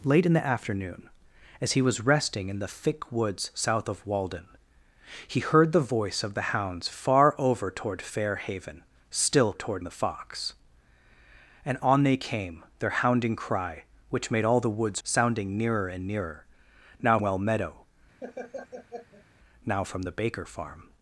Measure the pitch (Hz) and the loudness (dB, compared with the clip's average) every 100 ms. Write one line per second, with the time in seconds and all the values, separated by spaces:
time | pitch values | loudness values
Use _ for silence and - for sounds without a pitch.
0 | 139 151 175 165 139 117 - 98 92 - | 6 6 6 4 2 -2 -2 -4 -6 -12
1 | - - _ _ - - 131 139 127 110 | -18 -20 _ _ -20 -6 -2 2 2 2
2 | 110 147 - 107 95 98 98 - 156 151 | 2 2 2 -4 -6 -6 -8 -2 -4 -4
3 | - 117 107 92 - - - 113 107 98 | -6 -2 -2 -2 -8 -4 0 0 -2 -8
4 | 101 101 92 87 87 - _ _ _ _ | -2 -2 -2 -8 -12 -20 _ _ _ _
5 | - - - 127 - 156 165 170 123 117 | -20 -18 -4 -4 4 4 6 4 2 -2
6 | 101 - 107 104 - 113 98 90 - - | -2 -4 -6 -6 -4 -4 -4 -6 -10 -4
7 | - 131 147 - 131 117 95 - 110 92 | 4 6 6 6 0 0 -4 -6 -6 -6
8 | - - 104 98 - 95 - 76 _ _ | -8 -4 -2 -2 -6 -8 -10 -16 _ _
9 | _ - - 147 110 - - 95 87 - | _ -2 2 4 4 0 -6 -6 -8 -2
10 | 95 82 - - - - _ _ _ _ | -4 -4 -14 -10 -10 -10 _ _ _ _
11 | _ _ - - - - 147 131 127 139 | _ _ -20 -20 -20 -12 -6 0 4 6
12 | 139 131 - 110 92 82 - _ 110 - | 6 2 0 -6 -6 -12 -20 _ -2 2
13 | 123 123 117 107 - 101 90 82 - - | 2 4 2 -2 -2 -2 -2 -10 -18 -20
14 | _ 120 - 117 110 120 117 107 113 95 | _ -6 0 0 4 4 2 0 -2 -2
15 | - - 120 110 98 101 113 110 92 92 | -2 2 2 2 -2 -2 0 0 -2 -6
16 | 95 104 85 78 - _ _ _ - - | -4 -4 -4 -8 -18 _ _ _ -20 -2
17 | 120 113 101 95 101 110 85 - - _ | 4 4 4 0 0 0 -2 -8 -20 _
18 | _ _ 247 - 247 254 247 247 - 233 | _ _ -14 -12 -12 -14 -14 -16 -14 -16
19 | - - _ _ _ _ 120 98 90 95 | -16 -20 _ _ _ _ -4 -2 -2 -6
20 | 92 82 113 - 85 - 76 76 - _ | -6 -2 -4 -4 -12 -10 -12 -14 -20 _